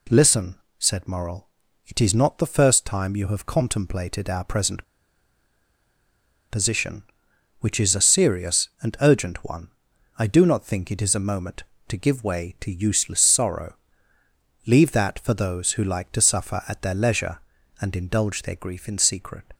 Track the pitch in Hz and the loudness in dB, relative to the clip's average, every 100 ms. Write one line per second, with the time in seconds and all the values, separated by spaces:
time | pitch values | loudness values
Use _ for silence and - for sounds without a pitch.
0 | - 117 151 113 90 - _ _ - 98 | 4 4 6 2 -2 -14 _ _ -4 -4
1 | 92 92 87 90 _ _ _ _ - - | -6 -6 -6 -10 _ _ _ _ -10 0
2 | 110 110 143 - 165 - 139 - - 98 | 2 4 2 0 -2 4 4 4 0 -4
3 | 95 101 98 104 - 135 127 107 92 95 | -2 -2 -2 -4 -2 -2 0 -4 -4 -6
4 | 87 - 92 90 90 107 98 92 _ _ | -6 -6 -4 -6 -2 -2 -2 -6 _ _
5 | _ _ _ _ _ _ _ _ _ _ | _ _ _ _ _ _ _ _ _ _
6 | _ _ _ _ _ 107 107 110 - 101 | _ _ _ _ _ -4 -2 -2 -6 -10
7 | - _ _ _ _ _ 110 - 98 95 | -18 _ _ _ _ _ -4 0 2 4
8 | - - 170 90 87 - - _ 117 - | 4 4 4 2 -2 -4 -4 _ -8 2
9 | 147 139 92 85 - 82 82 _ _ _ | 6 6 2 -8 -10 -12 -14 _ _ _
10 | _ - 110 151 180 123 - 101 90 98 | _ -4 4 6 6 4 0 -6 -4 -4
11 | 101 104 98 98 90 - - _ - 95 | -2 0 -2 -4 -6 -12 -20 _ -8 -2
12 | 143 135 107 87 87 - - 87 107 - | 0 0 -2 -4 -6 -10 -10 -2 0 0
13 | - 92 - - 110 85 80 - _ _ | -2 2 2 4 0 -4 -10 -16 _ _
14 | _ _ _ _ _ _ - 127 165 117 | _ _ _ _ _ _ 4 6 6 2
15 | 98 - - 107 95 90 90 - 98 90 | -2 -4 -4 -2 -2 -2 -4 -2 -2 -4
16 | 90 - - 117 - 95 - 104 95 95 | -4 0 2 0 -4 -8 -6 -6 -4 0
17 | 117 110 90 85 - _ _ _ 98 92 | 0 0 -4 -10 -18 _ _ _ -6 -4
18 | 87 113 107 - - 90 90 90 - 101 | -2 0 0 -4 -8 -10 -10 -10 -8 0
19 | - 92 - - - | 0 0 -12 -18 -18